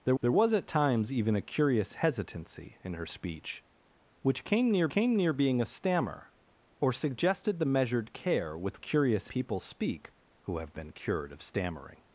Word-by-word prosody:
There 130 Hz, -, +4 dB
there 120 Hz, -1 st, +2 dB
was 225 Hz, -, +5 dB
at 210 Hz, -4 st, +2 dB
times 135 Hz, -6 st, +2 dB
even 110 Hz, -3 st, +2 dB
a 100 Hz, -, 0 dB
curious 125 Hz, -10 st, +1 dB
hesitancy -, -, -3 dB
in 90 Hz, -1 st, -6 dB
her 85 Hz, 0 st, -7 dB
speech, 80 Hz, -1 st, -7 dB, 0.6 s
which 135 Hz, 0 st, +1 dB
came 230 Hz, +2 st, +3 dB
near 175 Hz, -5 st, +4 dB
came 225 Hz, -, +3 dB
near 170 Hz, -5 st, +3 dB
being 135 Hz, -3 st, +2 dB
a 120 Hz, -, +1 dB
stammer, 180 Hz, -, -2 dB, 0.5 s
or 130 Hz, -, +3 dB
suggested 170 Hz, -, 0 dB
the 160 Hz, -, +1 dB
measured 125 Hz, -4 st, +1 dB
care 75 Hz, 0 st, -1 dB
with 95 Hz, +4 st, -6 dB
curious 130 Hz, -10 st, +1 dB
people 125 Hz, -6 st, -3 dB
speak -, -, -5 dB, 0.3 s
who 85 Hz, -, -5 dB
have 80 Hz, -2 st, -9 dB
been 80 Hz, 0 st, -11 dB
cured 70 Hz, -2 st, -4 dB
of 70 Hz, -, -15 dB
stammering. 90 Hz, -8 st, -5 dB
125 Hz, 175 wpm, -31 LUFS, 95-160 Hz, 0.6 s, was